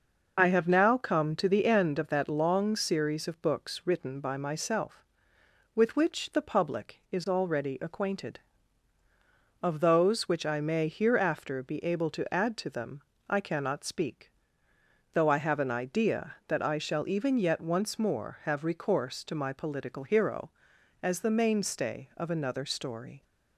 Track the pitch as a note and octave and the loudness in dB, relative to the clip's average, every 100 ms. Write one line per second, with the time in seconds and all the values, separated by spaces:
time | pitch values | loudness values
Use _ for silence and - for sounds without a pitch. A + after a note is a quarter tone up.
0 | _ _ _ - F3+ F#3 E3+ F3+ G#3 B3+ | _ _ _ 2 4 4 6 6 6 4
1 | - E3 D3+ D#3 G3 G#3 - A3 E3+ D3 | 2 0 2 0 2 4 6 4 4 0
2 | D3+ D3 - D3+ D#3+ F#3+ G#3 G#3+ - D#3+ | 0 0 0 0 2 2 0 -2 0 0
3 | D3+ D#3 - D#3+ E3 C3+ - - - F3 | 0 -2 -6 -2 -2 -2 -6 -6 -2 -2
4 | C3+ C3+ C#3 C#3 C#3+ D#3 - A3 - - | -2 -6 -6 -4 -4 -6 -2 -4 -4 -10
5 | _ _ _ _ _ _ _ - A3+ - | _ _ _ _ _ _ _ 2 4 4
6 | E4+ - - D#4 - G#3 D3+ A#2+ - - | 0 0 -4 -4 2 2 2 -4 -8 -20
7 | _ F#3+ E3+ F#3 F#3 D3+ C#3 C3 D#3+ - | _ -4 0 0 2 0 -2 -6 -8 -4
8 | G3 G3 A#2+ - _ _ _ _ _ _ | -4 -4 -8 -14 _ _ _ _ _ _
9 | _ _ _ _ _ _ F3+ D#3 E3+ E3 | _ _ _ _ _ _ -4 2 6 6
10 | F#3 A3+ - E3+ D3+ D3+ D3+ D#3+ D#3+ - | 6 2 0 -2 0 -2 0 0 0 2
11 | A3 B3 F#3 D3+ - C3+ C3 D3+ E3+ E3+ | 2 4 2 -2 -6 -8 -6 -4 -2 0
12 | D#3+ - - E3+ A#3 G#3+ D3+ B2 A#2 C#3 | -2 -2 -4 -2 -2 -4 -8 -6 -8 -12
13 | _ _ - G3+ - D3+ C3+ C#3+ - - | _ _ -4 -4 -2 -4 -2 -6 -8 -4
14 | C#3+ _ - _ _ _ _ _ _ _ | -4 _ -20 _ _ _ _ _ _ _
15 | _ E3+ D#3 C#3 D3+ C#3+ C3+ A#2+ B2+ A3 | _ 2 4 2 2 0 0 -2 -2 0
16 | G#3+ A#2 - - - D3+ C3+ D3+ - D#3 | 0 0 -6 -18 -4 -2 0 -2 -2 -4
17 | - G3 C4+ C4 F3 D#3+ E3 F3 G#3 - | -2 -2 0 2 2 0 0 0 -2 -2
18 | G#3+ B2+ G#2+ - - D3 D#3+ E3+ - E3+ | -2 -2 -6 -8 -4 -2 -2 -4 0 0
19 | B2+ - - D#3+ C3+ C#3 D#3+ C#3 C3 - | 0 -8 -8 -4 -4 -4 -6 -6 -8 -10
20 | C3+ G#3+ F3 - - _ _ _ _ _ | 0 2 2 -4 -10 _ _ _ _ _
21 | F3+ F3+ A3+ A3 A3+ G#3+ - - B2 G#2+ | -4 -2 0 2 2 2 -2 -2 -4 -4
22 | C3 - E3 E3 C#3 B2+ C#3+ - C#3 A2+ | -12 -8 -4 -2 -2 -4 -6 -6 -6 -8
23 | B2 C#3 _ _ _ | -12 -18 _ _ _